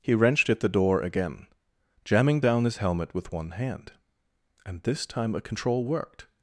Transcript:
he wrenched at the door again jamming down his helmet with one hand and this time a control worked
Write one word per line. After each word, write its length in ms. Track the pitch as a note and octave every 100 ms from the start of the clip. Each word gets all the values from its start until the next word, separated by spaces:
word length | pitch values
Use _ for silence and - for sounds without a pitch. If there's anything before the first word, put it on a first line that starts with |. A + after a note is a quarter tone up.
he 140 | -
wrenched 340 | A2+ A2+ D3+ -
at 120 | A2
the 80 | G#2+
door 320 | G2 F#2+ F#2+
again 460 | F2+ F#2+ F2 A1 - _ _ _ _ _
jamming 380 | - G#2 C3+ D3+
down 260 | B2+ A#2
his 120 | A#2+ -
helmet 360 | G2 F2 E2
with 200 | F2+ -
one 180 | F2 D#2+
hand 420 | G2 C3 - - _ _ _ _ _ _ _
and 180 | - F2
this 200 | - C3+
time 300 | - - A2+
a 60 | G#2
control 440 | - A2 B2 B2
worked 440 | A#2+ D#3+ - - - _